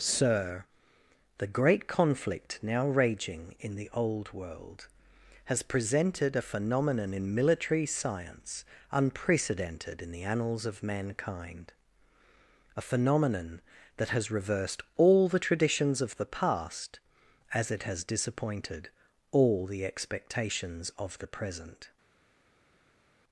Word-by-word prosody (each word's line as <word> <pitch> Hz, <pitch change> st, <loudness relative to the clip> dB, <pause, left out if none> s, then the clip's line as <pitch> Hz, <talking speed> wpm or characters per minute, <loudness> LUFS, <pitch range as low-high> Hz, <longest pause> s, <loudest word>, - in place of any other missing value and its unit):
Sir, 100 Hz, -8 st, +3 dB, 0.7 s
the -, -, -3 dB
great 130 Hz, -, +4 dB
conflict 150 Hz, -7 st, 0 dB
now 120 Hz, +5 st, +1 dB
raging 105 Hz, -, +1 dB
in 105 Hz, -3 st, -8 dB
the 105 Hz, +1 st, -8 dB
Old 110 Hz, -3 st, -2 dB
World 90 Hz, -5 st, -12 dB, 0.6 s
has -, -, +1 dB
presented 140 Hz, -, +1 dB
a 125 Hz, -, +3 dB
phenomenon 115 Hz, -1 st, -1 dB
in 95 Hz, +1 st, -3 dB
military 160 Hz, +4 st, +3 dB
science 90 Hz, -, -5 dB, 0.3 s
unprecedented 130 Hz, -, 0 dB
in 85 Hz, -, -10 dB
the 85 Hz, +1 st, -10 dB
annals 115 Hz, +2 st, -2 dB
of 105 Hz, -2 st, -6 dB
mankind 95 Hz, -4 st, -7 dB, 1.0 s
a -, -, -6 dB
phenomenon 125 Hz, -, +1 dB, 0.4 s
that -, -, -1 dB
has 110 Hz, -4 st, 0 dB
reversed 100 Hz, -2 st, -2 dB, 0.2 s
all 185 Hz, +3 st, +9 dB
the 185 Hz, 0 st, +1 dB
traditions 150 Hz, -4 st, +3 dB
of 120 Hz, -6 st, -3 dB
the -, -, -2 dB
past -, -, -3 dB, 0.5 s
as -, -, 0 dB
it -, -, -3 dB
has 90 Hz, -3 st, -4 dB
disappointed 105 Hz, 0 st, -4 dB, 0.4 s
all 115 Hz, -10 st, +5 dB
the 95 Hz, -1 st, -5 dB
expectations 95 Hz, -4 st, -4 dB
of 95 Hz, -4 st, -7 dB
the -, -, -10 dB
present. 90 Hz, -8 st, -10 dB
110 Hz, 115 wpm, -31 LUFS, 95-135 Hz, 1.0 s, all